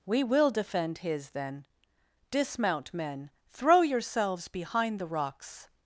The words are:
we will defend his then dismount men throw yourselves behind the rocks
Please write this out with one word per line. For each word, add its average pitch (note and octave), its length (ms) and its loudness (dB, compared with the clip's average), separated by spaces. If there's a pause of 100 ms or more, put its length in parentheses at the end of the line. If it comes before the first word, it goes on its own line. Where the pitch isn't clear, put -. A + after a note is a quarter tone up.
we A#3+ 200 2
will C#4 260 6
defend F#3 500 -2
his D3+ 300 -4
then C#3 380 -6 (640)
dismount G#3+ 600 0
men C#3+ 380 -6 (200)
throw E4 320 6
yourselves A3 640 -2
behind A3 500 -4
the F3+ 80 -4
rocks D3+ 640 -6 (160)